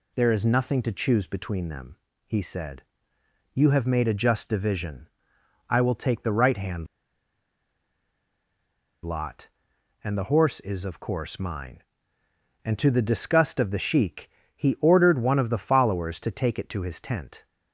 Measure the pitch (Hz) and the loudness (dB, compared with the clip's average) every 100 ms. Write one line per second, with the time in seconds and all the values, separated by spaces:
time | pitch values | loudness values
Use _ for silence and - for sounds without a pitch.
0 | _ - 120 110 113 123 - 135 117 101 | _ 2 4 4 4 2 2 -2 -2 -2
1 | - 113 92 95 - 98 85 71 64 - | 2 2 2 -6 -4 -4 -4 -8 -12 -18
2 | _ _ _ 110 90 92 76 67 _ _ | _ _ _ -4 -2 -6 -8 -12 _ _
3 | _ _ _ _ _ - 147 139 123 123 | _ _ _ _ _ 2 4 4 2 2
4 | 117 101 120 107 - 104 104 92 82 65 | 2 2 2 0 -2 -2 -2 -2 -6 -10
5 | - _ _ _ _ _ _ 120 123 120 | -18 _ _ _ _ _ _ 0 2 0
6 | 135 117 113 107 127 107 98 87 80 _ | -2 -2 -2 2 2 2 -4 -6 -8 _
7 | _ _ _ _ _ _ _ _ _ _ | _ _ _ _ _ _ _ _ _ _
8 | _ _ _ _ _ _ _ _ _ _ | _ _ _ _ _ _ _ _ _ _
9 | 85 80 76 - - _ _ _ _ _ | -6 -6 -6 -10 -20 _ _ _ _ _
10 | 107 101 90 151 156 - 98 95 95 85 | -4 -4 0 2 2 0 -6 -6 -6 -8
11 | - 90 76 - 92 73 65 55 _ _ | -6 -4 -6 -6 -6 -6 -12 -18 _ _
12 | _ _ _ _ _ _ 113 107 143 123 | _ _ _ _ _ _ -4 0 2 2
13 | 110 113 - 165 151 - 104 101 - 156 | 0 0 4 4 4 0 -2 -2 0 0
14 | 95 - - _ _ _ 143 - 156 180 | 0 -4 -20 _ _ _ -2 2 4 6
15 | 175 147 117 139 117 113 - 135 120 90 | 4 2 2 0 0 -4 2 2 4 0
16 | 82 82 113 - 127 - - 104 90 - | -4 -4 -6 -2 -2 -2 -6 -6 -4 -6
17 | - 107 65 - _ _ _ | -6 -8 -8 -16 _ _ _